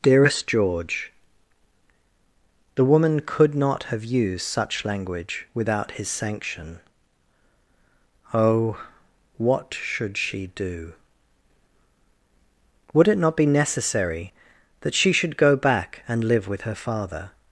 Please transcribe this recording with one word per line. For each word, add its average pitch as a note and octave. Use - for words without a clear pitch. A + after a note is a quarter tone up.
"Dearest C#3
George!" F2+
The C3
woman D#3
could D3
not C#3
have A2
used A2+
such -
language F#2
without A2
his -
sanction. F2
Oh; A2+
what A#2+
should -
she G2
do? E2+
Would E3
it G#3
not D#3+
be D3+
necessary G#2+
that D3
she -
should E3
go C#3+
back B2+
and A#2
live A2+
with G2
her A2
father? G2